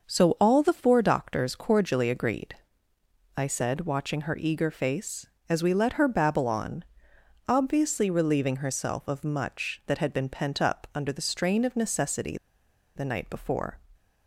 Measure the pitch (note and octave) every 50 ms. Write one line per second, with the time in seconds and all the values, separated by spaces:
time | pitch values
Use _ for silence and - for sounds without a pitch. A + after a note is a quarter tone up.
0 | _ - - - F#3 E3 - - G3+ G#3+ B3+ C#4+ D4 F4+ E4 - - B3 B3 B3
1 | G#3+ F#3 C3 - - - - D3+ B2+ B2+ - - - - A3 G#3+ G3 - C3+ B2+
2 | B2 A#2 B2 B2 - A#2+ G2+ - - _ - - _ _ _ _ _ _ _ _
3 | _ _ _ _ _ _ _ - C#3 C#3 - - B2 A#2+ C3 D3 E3+ F3 C#3 C#3
4 | - - - D3 D3 D#3+ D3+ - - D#3+ D#3+ - E3 D#3 - - C#3+ C3 C#3 F3+
5 | - - - - - _ _ _ _ - E3+ D#3 E3+ F3+ F3+ G3 A3 B3+ - -
6 | D4+ C#4 A3 F3+ D3+ D3+ D3+ D#3 C3+ A#2 A2 G#2+ - - - E3 - _ _ -
7 | _ _ _ - _ _ _ _ _ - A#3+ C#4 C4+ C4+ D4+ D4+ D4+ D4 - -
8 | G#3+ F#3+ E3+ E3+ D#3+ D3+ D3+ C#3+ C3 C3+ C3 C3 C#3+ C3+ B2+ - - B2+ - -
9 | - - C#3+ C3+ - D3+ D3 C#3+ A#2+ - _ - - - - - _ - C#3+ -
10 | - C#3+ - C#3 C3 C3 - - D3+ C#3+ C#3 - E3 B2 - _ - - _ D3
11 | C#3+ C#3 C#3 - - - - - F3+ F3+ G3 A3+ B3 B3+ - A#3 A3+ - - -
12 | C#3+ - - - - - - - _ _ _ _ _ _ _ _ _ _ _ -
13 | C#3 C#3 A#2+ F#2 - - - - - - C3+ - - - - - - _ - _
14 | _ _ _ _ _